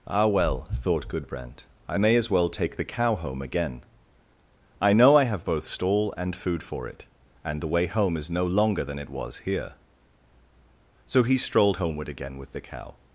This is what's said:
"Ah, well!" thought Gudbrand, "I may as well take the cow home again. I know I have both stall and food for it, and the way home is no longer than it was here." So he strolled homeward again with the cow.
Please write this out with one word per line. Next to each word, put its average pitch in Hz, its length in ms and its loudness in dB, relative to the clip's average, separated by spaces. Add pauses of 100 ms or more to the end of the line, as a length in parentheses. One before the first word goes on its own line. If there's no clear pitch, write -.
"Ah, 104 180 2
well!" 85 420 2 (140)
thought 82 260 0
Gudbrand, 65 580 -8 (220)
"I 87 120 -2
may 107 180 4
as 117 140 0
well 87 180 4
take 87 300 -2
the 80 80 -4
cow 117 300 -2
home 67 260 -6
again. 69 420 -4 (960)
I 101 140 4
know 123 240 8
I 143 80 6
have 110 200 -2
both 80 220 -2
stall 104 500 0
and 90 200 -4
food 85 260 -2
for 65 240 -8
it, - 200 -14 (380)
and 76 160 -4
the 78 140 -2
way 87 140 2
home 95 280 0
is 78 140 -6
no 90 160 0
longer 95 380 2
than 69 160 -6
it 67 100 -10
was 64 280 -8
here." 92 360 -6 (1300)
So 127 160 4
he 131 120 2
strolled 101 420 2
homeward 76 340 -2
again 67 260 -8
with 67 160 -12
the 71 100 -8
cow. 53 340 -14 (200)